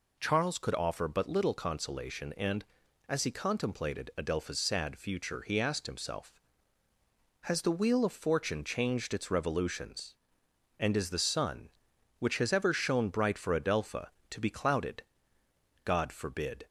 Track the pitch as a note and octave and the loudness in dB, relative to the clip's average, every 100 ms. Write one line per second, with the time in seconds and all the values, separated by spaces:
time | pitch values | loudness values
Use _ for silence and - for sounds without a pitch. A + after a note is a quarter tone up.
0 | _ _ - D#3 F3+ E3+ - - E2+ - | _ _ 2 2 2 -2 -2 2 0 2
1 | E2 D2+ - F#3 F#3+ - E2+ D#2 - C2+ | 0 0 0 2 0 0 -2 -2 -4 -6
2 | - - - - G2+ G2+ - _ _ _ | -6 -8 -8 -2 -2 -2 -6 _ _ _
3 | - C#3 C3+ - F#3+ G#3+ A#2+ F2+ D2+ C#2+ | -4 -2 -2 -2 -2 0 -2 -2 -2 -2
4 | - - D#2 D#2+ - C#2+ - G2+ D2+ - | -6 -6 0 0 0 -2 0 0 0 -4
5 | - F2+ - C2 - G#2 B2 D3+ - C#2 | -6 -4 -4 -8 0 2 2 -2 -8 -8
6 | - G#1+ - _ _ _ _ _ _ _ | -6 -8 -10 _ _ _ _ _ _ _
7 | _ _ _ _ - E3+ F3 E3+ A3 B3 | _ _ _ _ -4 2 2 4 4 4
8 | G#3+ - D#3 D#3+ - D2+ D2+ - B2 B2 | 2 0 2 2 2 -4 -2 0 2 2
9 | - G2 - F2+ E2 D#2+ F2+ - A1 - | 0 -4 2 2 4 2 2 -2 -8 -12
10 | - _ _ _ _ _ _ - G#2+ G#2 | -16 _ _ _ _ _ _ -2 2 2
11 | F2 F2 - D#3+ A#2 B1 A#1+ _ _ _ | 0 -2 0 0 -2 -4 -16 _ _ _
12 | _ _ A#2+ - A#2+ G3 F#3+ D#3+ - C3 | _ _ -2 0 2 4 2 2 2 2
13 | G#2+ G#2+ G#2 G2+ - E2 F#2+ G#2+ - - | 2 2 2 2 2 2 4 2 0 -8
14 | - _ _ - A2 - C3+ C3+ D#2 - | -8 _ _ -2 -2 0 0 0 -2 -8
15 | - _ _ _ _ _ _ _ - F2 | -18 _ _ _ _ _ _ _ 0 2
16 | D#2 - C#2+ C#2+ C#2+ A#1 - | 0 -6 -8 -4 -4 -6 -14